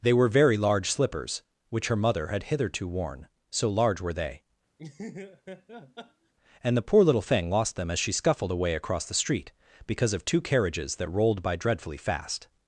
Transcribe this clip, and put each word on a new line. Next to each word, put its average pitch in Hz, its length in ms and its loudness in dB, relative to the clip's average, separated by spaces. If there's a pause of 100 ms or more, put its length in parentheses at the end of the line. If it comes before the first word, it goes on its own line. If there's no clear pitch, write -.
They 120 100 6
were 123 160 6
very 127 280 6
large 104 320 2
slippers, - 540 -2 (260)
which 117 200 -4
her 120 60 2
mother 104 320 0
had 98 160 -4
hitherto 101 440 -4
worn; 87 400 -6 (240)
so - 180 0
large 104 320 2
were 87 140 -4
they; 76 260 -6 (2250)
and 123 160 2
the 113 80 -2
poor 208 180 6
little 127 180 4
thing 87 280 0
lost 107 260 0
them 85 140 -4
as 85 80 -2
she - 140 -4
scuffled 107 400 0
away 87 240 0
across 82 300 -4
the - 140 -4
street, - 320 -4 (360)
because 110 260 0
of 90 100 -6
two 170 160 0
carriages 85 580 -2
that 87 120 -4
rolled 104 320 2
by 90 140 -2
dreadfully 85 420 -4
fast. - 480 -6 (220)